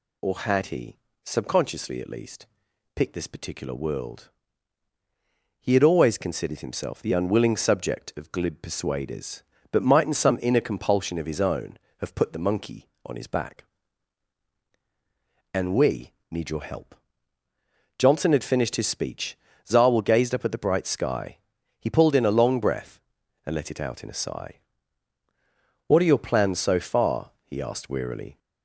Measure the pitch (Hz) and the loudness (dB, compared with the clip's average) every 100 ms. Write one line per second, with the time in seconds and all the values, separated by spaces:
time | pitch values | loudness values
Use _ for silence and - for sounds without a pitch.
0 | _ _ 98 92 113 98 95 67 58 - | _ _ -6 -4 -2 -2 -2 -10 -10 -18
1 | _ _ - - 101 185 147 - - 62 | _ _ -6 -4 0 0 0 -6 -8 -10
2 | 50 58 53 - - _ _ _ _ - | -8 -12 -12 -18 -20 _ _ _ _ -2
3 | 135 85 - - - 76 65 64 78 69 | -2 -2 -10 -12 -12 -10 -10 -6 -4 -4
4 | 60 57 - _ _ _ _ _ _ _ | -8 -14 -20 _ _ _ _ _ _ _
5 | _ _ _ _ _ _ - 127 151 175 | _ _ _ _ _ _ 2 6 6 8
6 | 131 - 87 - 80 73 65 - 62 57 | 6 4 -6 -6 -6 -6 -8 -8 -10 -6
7 | 107 90 90 110 117 107 - 98 - - | -2 0 4 4 4 2 0 0 0 -6
8 | - - 78 90 87 73 85 - 82 69 | -8 -14 -8 -4 -4 -4 -10 -6 -4 -4
9 | 67 53 - - _ _ _ 107 127 143 | -6 -10 -12 -18 _ _ _ 0 4 4
10 | 156 151 139 120 120 123 - 98 - 101 | 4 2 2 2 2 0 0 -4 0 0
11 | - 85 78 78 98 73 50 - _ _ | 0 -6 -6 -2 0 -2 -6 -16 _ _
12 | 95 - - 82 92 104 - 53 _ _ | -10 -2 -2 0 -2 -2 -6 -16 _ _
13 | - 58 57 85 - - _ _ _ _ | -12 -12 -6 -6 -6 -14 _ _ _ _
14 | _ _ _ _ _ _ _ _ _ _ | _ _ _ _ _ _ _ _ _ _
15 | _ _ _ _ _ 92 92 101 143 65 | _ _ _ _ _ -4 -2 2 2 0
16 | 62 _ _ 82 80 78 - 69 - - | -12 _ _ -6 -4 -6 -6 -12 -12 -20
17 | _ _ _ _ _ _ _ _ _ - | _ _ _ _ _ _ _ _ _ 2
18 | 131 156 175 143 - 127 113 - 110 - | 4 4 4 2 2 0 0 -2 -6 -4
19 | 67 - - - _ _ - 117 123 117 | -6 -6 -12 -12 _ _ 2 4 6 4
20 | 104 113 123 127 113 117 101 95 - - | 4 2 2 -2 -4 -4 -2 -2 -4 -4
21 | 73 60 50 - _ _ _ _ 113 - | -4 -4 -8 -16 _ _ _ _ 0 4
22 | 160 135 110 110 120 127 101 55 - _ | 6 4 4 4 4 2 0 -2 -8 _
23 | _ _ _ _ - 78 76 - 69 60 | _ _ _ _ -6 -6 -6 -8 -8 -8
24 | 52 - - 50 50 - _ _ _ _ | -12 -10 -8 -8 -12 -18 _ _ _ _
25 | _ _ _ _ _ _ _ _ _ 156 | _ _ _ _ _ _ _ _ _ 4
26 | 175 135 - 113 98 92 - 92 - 120 | 6 2 4 2 4 2 0 0 0 0
27 | 104 60 50 _ _ 69 62 - - 67 | 0 -2 -8 _ _ -8 -6 -8 -6 -6
28 | 62 55 50 - _ _ | -6 -8 -12 -18 _ _